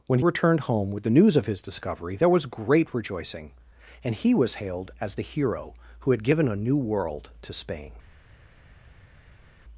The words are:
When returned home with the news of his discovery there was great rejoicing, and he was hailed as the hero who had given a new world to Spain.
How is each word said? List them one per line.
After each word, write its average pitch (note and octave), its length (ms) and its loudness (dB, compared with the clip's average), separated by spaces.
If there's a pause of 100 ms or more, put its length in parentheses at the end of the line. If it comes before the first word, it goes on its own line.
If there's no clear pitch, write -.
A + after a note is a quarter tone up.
When B2+ 120 2
returned E3 420 2
home G#2 300 -2
with G#2 120 -6
the A2 80 0
news E3 240 6
of B2 120 2
his G2+ 140 -4
discovery F2 540 -6
there E3+ 140 2
was F3 160 2
great C3+ 500 0
rejoicing, E2 560 -6 (540)
and A#2 100 -2
he A#3+ 200 2
was C3 200 2
hailed F#2 360 -8 (100)
as G#2+ 140 -6
the - 80 -6
hero F2 520 -4 (260)
who C3+ 100 0
had A#2 120 2
given D3+ 240 2
a G#2 100 -2
new A#2+ 200 0
world G2 540 -4 (120)
to - 100 -12
Spain. D2 400 -8 (1900)